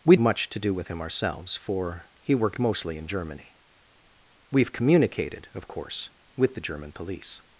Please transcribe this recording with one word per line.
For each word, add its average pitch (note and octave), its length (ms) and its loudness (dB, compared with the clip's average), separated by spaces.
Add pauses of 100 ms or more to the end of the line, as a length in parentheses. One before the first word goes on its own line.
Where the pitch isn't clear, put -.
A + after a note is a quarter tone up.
We F3 140 10
much A2+ 320 2
to - 80 -6
do G2+ 160 0
with F2+ 140 -6
him E2+ 120 -6
ourselves, E2 560 -4
for F2+ 500 -4 (140)
he - 140 0
worked A2 240 0
mostly G2 400 -2
in D#2+ 80 -10
Germany. E2 480 -8 (960)
We've C3+ 200 4
communicated, B2 800 2
of - 120 -10
course, - 440 -10 (260)
with B2+ 180 2
the - 60 -8
German D2 320 -10
police. - 480 -10 (200)